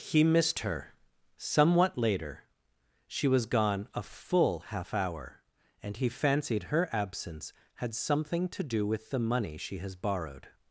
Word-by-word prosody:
He 155 -1 +4
missed 165 0 +4
her, 90 -10 -5 0.4
somewhat 175 +3 +4
later. 95 - -1 0.6
She - - -1
was 130 -3 +4
gone 105 -4 +1
a - - -3
full - - +1
half - - -6
hour, 85 -9 -4 0.4
and 105 0 -7
he 125 - +1
fancied 135 -3 +1
her 165 +4 +1
absence 95 -7 -4 0.2
had 120 -3 -5
something 155 +7 0
to - - -5
do 110 -7 -1
with 110 +1 -3
the 135 - 0
money 115 -9 -1
she - - -6
has 95 0 -7
borrowed. 90 -8 -4
115 Hz, 150 wpm, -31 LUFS, 100-145 Hz, 0.6 s, He